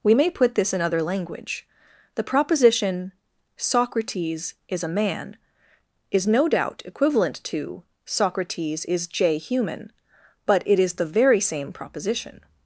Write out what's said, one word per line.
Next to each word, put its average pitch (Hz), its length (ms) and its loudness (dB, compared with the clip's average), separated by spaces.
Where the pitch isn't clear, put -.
We 214 120 6
may 302 140 4
put 240 260 2
this 190 180 0
in 185 80 -2
other 165 200 0
language. - 640 -6
The 220 80 -2
proposition!" 226 880 2
Socrates 214 960 -4
is 180 160 -6
a 165 40 -4
man" 175 500 -4
is 190 180 2
no 240 200 4
doubt 175 380 -2
equivalent 226 600 0
to" 175 380 -8
Socrates 175 800 -2
is 175 220 -2
j 160 300 0
human," 233 540 -4
but 196 200 4
it 196 140 6
is 185 140 2
the 175 120 -2
very 214 340 4
same 147 320 -4
proposition. - 680 -8